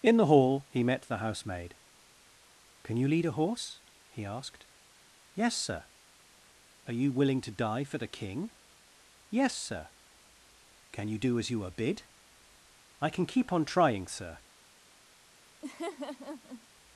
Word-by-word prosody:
In 225 Hz, +1 st, +9 dB
the 215 Hz, -, +8 dB
hall 135 Hz, -3 st, +7 dB
he 125 Hz, -, +1 dB
met 130 Hz, +2 st, +2 dB
the 115 Hz, -, -3 dB
housemaid. 90 Hz, -5 st, -6 dB, 1.1 s
'Can 110 Hz, -, -3 dB
you 130 Hz, +3 st, +3 dB
lead 160 Hz, +3 st, +4 dB
a 165 Hz, -, 0 dB
horse?' 165 Hz, +11 st, -2 dB, 0.3 s
he -, -, -9 dB
asked. -, -, -9 dB, 0.7 s
'Yes, 230 Hz, +3 st, +2 dB
sir.' -, -, -2 dB, 1.0 s
'Are 120 Hz, -, -5 dB
you 135 Hz, +4 st, +2 dB
willing 135 Hz, 0 st, +3 dB
to 115 Hz, -, -8 dB
die 110 Hz, +5 st, -1 dB
for 140 Hz, -, -6 dB
the 115 Hz, -, -5 dB
king?' 125 Hz, -, -7 dB, 0.8 s
'Yes, 250 Hz, +2 st, +3 dB
sir.' -, -, -6 dB, 1.0 s
'Can 100 Hz, -, -6 dB
you 110 Hz, 0 st, -4 dB
do 125 Hz, -2 st, +2 dB
as 115 Hz, -, -1 dB
you 115 Hz, -4 st, -2 dB
are 90 Hz, -, -8 dB
bid?' -, -, -2 dB, 1.0 s
'I 150 Hz, -, +1 dB
can 180 Hz, -, 0 dB
keep 250 Hz, 0 st, +1 dB
on 170 Hz, -3 st, +4 dB
trying, 140 Hz, -, +4 dB
sir.' -, -, -9 dB
135 Hz, 140 wpm, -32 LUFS, 115-165 Hz, 1.1 s, In